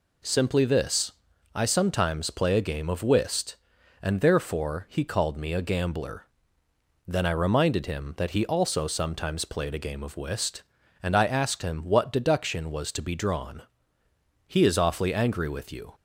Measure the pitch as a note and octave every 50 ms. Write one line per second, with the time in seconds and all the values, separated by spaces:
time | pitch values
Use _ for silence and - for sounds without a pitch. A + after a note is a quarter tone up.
0 | _ _ _ _ - - - C#3 C3 B2+ - C#3 C3+ A#2+ C#3 A#2 - - - -
1 | - - _ _ _ _ _ _ _ _ _ - A2+ A2+ - F3+ F#3+ G3+ - A#2
2 | F#2 D#2+ D#2+ D#2 D#2 - - - F#2 F2+ F#2+ A2 G2+ E2 D2+ D2+ D#2 E2 F2+ F2
3 | A2 A#2+ C3+ - - - - - - - - _ _ _ _ _ _ _ _ _
4 | - F#2+ G2+ G2 - D3+ F#3 E3 - - - D#2+ D#2 D2+ D2+ F2 - _ - -
5 | D3 - - G2 E2 D2+ C#2+ D#2 D2+ D#2 E2 F#2 F2 F2 F#2+ F2 F2+ F2 D#2+ E2
6 | C#2+ - A1 - - _ _ _ _ _ _ _ _ _ _ _ _ _ _ _
7 | _ - F2+ F#2 F#2 E2+ E2 D#2+ F2 F#2 G#2+ C3+ D#3+ E3+ B2+ F2+ D2+ - D#2 C#2+
8 | C#2 C#2+ - - F2+ E2+ - G#2 A2 - D#3+ F3 F3+ - - F2 D#2 D#2 - -
9 | E2 D#2+ D#2+ - - D#2 D#2 D#2 - - - D#2+ D2 C#2+ C#2+ D2+ D2 D2 C#2+ C#2
10 | C#2+ D2 - D2 C#2 D2 G2 - - - - - _ _ _ _ _ _ _ _
11 | - F#2 F#2 G#2 G#2+ - C3 C3+ C3+ - - - - F2+ D#2+ D#2 D#2+ F2+ G2 A#2
12 | - C3+ - C3 A#2+ D#3+ D#3 - - - - F2 D#2+ D#2+ D2+ D2+ D2 - - -
13 | D2+ F2 F2 D#2+ G2+ G2+ F2+ D2 C2 C2 B1 D2+ - _ _ _ _ _ _ _
14 | _ _ _ _ _ _ _ _ _ _ - F#3 F3+ G#2 E2 F2+ F2 E2+ - -
15 | F#2+ F2+ - G2+ A#2+ B2 G2+ F2+ D#2+ D2 C#2 C#2 - - - B1 - - - _